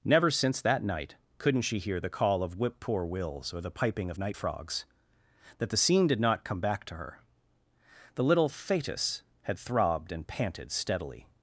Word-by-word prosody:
Never 165 0 +6
since 135 -2 +3
that 135 - +3
night 90 -9 -4 0.2
couldn't 135 -4 +2
she 110 -2 -1
hear 95 -1 -3
the 95 - -5
call 95 +1 +2
of 90 -1 -6
whip 120 +1 -2
poor 105 -7 -2
wills 85 -6 -5
or 85 - -7
the 90 0 -7
piping 105 -2 -2
of 85 - -9
night 100 +1 -4
frogs - - -4 0.7
that - - -3
the - - -2
scene 180 0 +7
did 135 -7 +2
not 115 -1 +3
come 95 -4 -5
back 105 -1 -1
to - - -10
her. - - -11 0.9
The 125 - 0
little 165 0 +6
"Thetis" 170 +2 -1 0.2
had - - -4
throbbed 80 +1 0
and 80 -3 -8
panted - - -5
steadily. - - -2
105 Hz, 190 wpm, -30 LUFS, 90-130 Hz, 0.9 s, scene